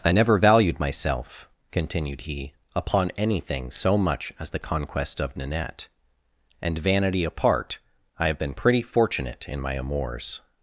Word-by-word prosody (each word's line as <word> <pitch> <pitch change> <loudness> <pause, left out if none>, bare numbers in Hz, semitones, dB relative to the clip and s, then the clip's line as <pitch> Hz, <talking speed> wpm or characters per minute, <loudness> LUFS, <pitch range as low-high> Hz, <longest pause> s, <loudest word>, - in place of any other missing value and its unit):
"I 85 - +4
never 110 +3 +5
valued 105 -3 +6
myself," 70 -4 0 0.2
continued 75 -5 -4
he, 70 -2 -9 0.2
"upon 95 -3 0
anything 85 - -3
so 95 +9 +7
much 95 -4 -2
as - - -1
the - - -7
conquest 75 -2 -2
of - - -4
Nanette; 75 +4 -6 0.7
and, 85 -2 -3
vanity 95 +1 +1
apart, 80 - -1 0.4
I - - 0
have 80 -2 -1
been 70 -3 -5
pretty 120 0 +3
fortunate 115 - -1
in 70 -1 -7
my 65 0 -4
amours." 65 -2 -2
80 Hz, 145 wpm, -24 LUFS, 70-100 Hz, 0.7 s, so